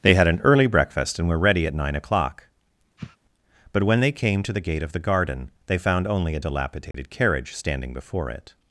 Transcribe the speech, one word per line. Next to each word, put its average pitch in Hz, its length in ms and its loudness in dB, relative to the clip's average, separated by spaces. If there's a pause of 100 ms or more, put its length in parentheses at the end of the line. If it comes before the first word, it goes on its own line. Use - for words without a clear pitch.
They 95 120 8
had 92 120 6
an 82 160 2
early 139 220 6
breakfast 76 540 0
and 85 100 0
were 85 80 0
ready 90 300 2
at 73 80 -6
nine 73 200 -2
o'clock; 76 500 -4 (1300)
but 98 120 0
when 110 160 4
they 139 120 2
came 101 300 0
to 90 100 -6
the 95 80 -4
gate 80 220 -4
of 78 100 -8
the 85 80 -6
garden 78 520 -2 (160)
they 92 100 0
found 92 300 0
only 87 260 -2
a 76 60 -4
dilapidated 69 720 -8
carriage 76 440 -2
standing 65 380 -6
before 67 380 -8
it. - 240 -16 (160)